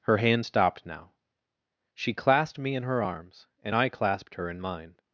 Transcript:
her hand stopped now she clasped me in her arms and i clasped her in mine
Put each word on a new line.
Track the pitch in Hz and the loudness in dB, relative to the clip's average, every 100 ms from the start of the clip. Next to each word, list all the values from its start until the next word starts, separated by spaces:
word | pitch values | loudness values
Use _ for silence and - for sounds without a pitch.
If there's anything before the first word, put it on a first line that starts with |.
her | - 107 | 2 4
hand | 117 117 | 4 2
stopped | 110 113 90 - 85 | 0 2 2 0 -14
now | 78 82 _ _ _ _ _ _ _ _ | -14 -16 _ _ _ _ _ _ _ _
she | - - | -6 -6
clasped | 113 - 135 156 - | 0 4 4 2 -6
me | 135 131 | -6 -4
in | |
her | 127 127 | -2 -2
arms | 113 85 90 - - _ | -2 -4 -12 -20 -20 _
and | - | -2
i | 113 127 | 0 0
clasped | - 104 98 - | 0 0 0 -6
her | - 87 | -10 -8
in | 87 | -6
mine | 92 85 82 90 _ | -8 -8 -12 _ _